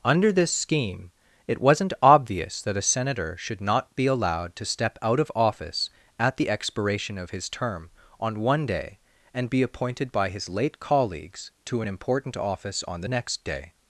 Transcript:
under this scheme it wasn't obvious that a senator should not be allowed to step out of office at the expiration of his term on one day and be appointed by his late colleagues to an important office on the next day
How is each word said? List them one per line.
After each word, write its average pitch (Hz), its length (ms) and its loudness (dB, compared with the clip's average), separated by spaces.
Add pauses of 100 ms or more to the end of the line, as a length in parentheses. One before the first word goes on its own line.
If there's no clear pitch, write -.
under 180 280 4
this 180 200 2
scheme 95 600 -2 (360)
it 117 140 -2
wasn't 147 420 4
obvious 123 600 6
that 101 160 -2
a 98 40 -2
senator 127 560 -2
should 104 220 -8
not 104 360 0
be 131 100 2
allowed 87 500 0
to - 80 -12
step - 380 -4
out 117 180 2
of 151 160 -2
office - 540 0 (280)
at 123 200 2
the - 100 0
expiration 104 720 -2
of 90 140 -10
his - 180 -8
term 90 400 -6 (300)
on 110 200 -4
one 139 260 2
day 87 340 -4 (340)
and 127 160 -4
be 131 120 2
appointed 127 500 -4
by 98 180 0
his 95 180 -8
late 107 320 -2
colleagues 95 720 -2 (140)
to 120 160 -2
an 104 80 -4
important 127 500 -4
office 98 460 -4
on 87 180 -8
the 95 60 -6
next 120 380 -4
day 76 280 -8 (180)